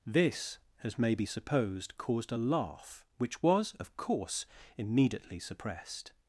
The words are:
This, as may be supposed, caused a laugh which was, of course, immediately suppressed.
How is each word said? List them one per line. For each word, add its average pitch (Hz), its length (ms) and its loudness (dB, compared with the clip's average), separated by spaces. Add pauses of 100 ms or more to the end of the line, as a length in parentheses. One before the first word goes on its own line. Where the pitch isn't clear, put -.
This, 139 500 2 (240)
as - 160 -2
may 113 160 4
be 104 140 2
supposed, 104 720 -2
caused 117 320 -2
a 117 60 -2
laugh 117 680 -2 (140)
which - 260 -2
was, 190 360 4
of - 180 -10
course, - 480 -4 (320)
immediately 110 640 2
suppressed. - 760 -10 (140)